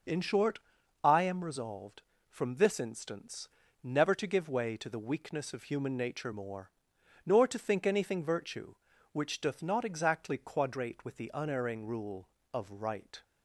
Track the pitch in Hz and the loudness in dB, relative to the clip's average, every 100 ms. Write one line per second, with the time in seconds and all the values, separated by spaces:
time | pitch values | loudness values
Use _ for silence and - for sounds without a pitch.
0 | - 165 180 202 220 - _ _ _ _ | 0 -2 2 2 2 -2 _ _ _ _
1 | 147 160 185 185 170 135 113 98 101 - | 6 6 4 -2 -6 -6 -6 -8 -12 -16
2 | _ _ _ - 127 127 208 - 120 113 | _ _ _ -4 -4 4 2 2 -6 -6
3 | - 98 - - - _ _ _ 123 131 | -10 -12 -12 -14 -14 _ _ _ 0 4
4 | 165 190 202 190 156 127 117 110 113 113 | 6 4 2 0 2 0 0 -4 -6 -6
5 | 110 147 - 156 - 127 - 143 135 127 | -4 -4 -4 -6 -6 -12 -4 -2 0 0
6 | 123 - 123 104 98 98 92 _ _ _ | -2 -4 -6 -6 -8 -8 -10 _ _ _
7 | _ - - 208 254 254 - 202 196 202 | _ -12 4 6 6 2 0 2 4 2
8 | 185 185 156 170 - - - - _ _ | 0 -2 0 -2 -2 -10 -12 -18 _ _
9 | _ 151 143 - 151 - 165 214 233 160 | _ -4 -2 -2 -2 -2 0 0 0 2
10 | 165 160 - 135 - - 139 131 120 - | 2 2 -2 -6 -2 0 0 0 -6 -6
11 | - - 113 139 151 135 120 110 107 117 | -12 -10 -8 -4 -2 -2 -2 -4 -4 -4
12 | 104 95 92 _ _ 127 98 101 107 107 | -4 -8 -12 _ _ -8 -8 -6 -4 -4
13 | - - _ _ | -10 -20 _ _